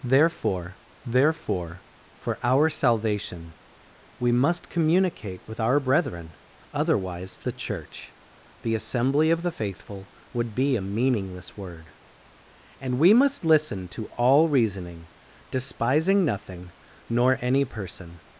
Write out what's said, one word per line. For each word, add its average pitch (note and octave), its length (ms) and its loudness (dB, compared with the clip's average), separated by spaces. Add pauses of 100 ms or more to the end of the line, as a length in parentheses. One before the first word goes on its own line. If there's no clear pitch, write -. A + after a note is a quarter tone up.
Therefore A#2+ 760 0 (260)
therefore, A2+ 800 0 (300)
for - 280 -4
our C3+ 240 4
salvation G#2 840 -2 (640)
we B2 120 2
must C3+ 360 2
communicate E3 800 0
with A2+ 120 -8
our B2 200 2
brethren B2+ 560 -2 (380)
otherwise F#2+ 640 -2
the B2+ 140 -4
Church, - 600 -8 (480)
the A2+ 140 0
assembly C3+ 540 0
of E3 120 2
the E3+ 100 -2
faithful, G2+ 600 -6 (220)
would A#2+ 240 -2
be C3+ 200 2
a G2 60 -2
meaningless G2 760 -2
word E2+ 360 -10 (840)
and B2+ 200 -4
we F3 160 6
must C4 320 2
listen G#2+ 420 2
to - 160 -6 (140)
all C#3 320 4
reasoning, F2+ 580 0 (420)
despising D#3+ 760 0
nothing, F#2 460 -4 (360)
nor A#2+ 320 2
any C3 240 0
person. F#2 560 -8 (200)